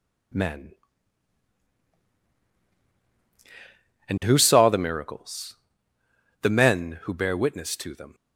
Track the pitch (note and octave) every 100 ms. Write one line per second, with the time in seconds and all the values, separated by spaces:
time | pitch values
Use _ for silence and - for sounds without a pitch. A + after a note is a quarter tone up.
0 | _ _ _ G2 F2+ D2 C#2 - _ _
1 | _ _ _ _ _ _ _ _ _ _
2 | _ _ _ _ _ _ _ _ _ _
3 | _ _ _ _ - - - _ _ _
4 | - G2 G#2+ C#3+ - C3 A2+ G#2 F2 D#2+
5 | D2 - - - - - _ _ _ _
6 | _ _ _ _ G#2 A2 B2+ F#2 E2+ E2
7 | - E2+ F#2+ F#2 C#3 F#2 D#2+ - E2+ C#2+
8 | C#2+ _ _